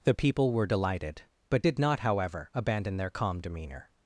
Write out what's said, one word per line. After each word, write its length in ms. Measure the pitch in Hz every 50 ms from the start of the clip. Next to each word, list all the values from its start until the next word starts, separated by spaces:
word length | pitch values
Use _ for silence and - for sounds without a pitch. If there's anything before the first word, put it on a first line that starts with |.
| _
The 100 | 139 123
people 360 | - - 143 131 - 135 127
were 140 | 117 113 107
delighted, 560 | 92 110 98 95 92 95 90 - 76 76 - - _ _ _ _ _
but 140 | 139 123
did 180 | - 170 135 127
not, 200 | 143 147 147 -
however, 500 | - 117 104 101 92 90 - 82 73 -
abandon 440 | - 127 107 120 110 107 95 101 95
their 120 | 95 95 92
calm 320 | _ - 107 98 90 90
demeanor. 480 | 85 87 85 82 80 73 69 65 - _ _ _ _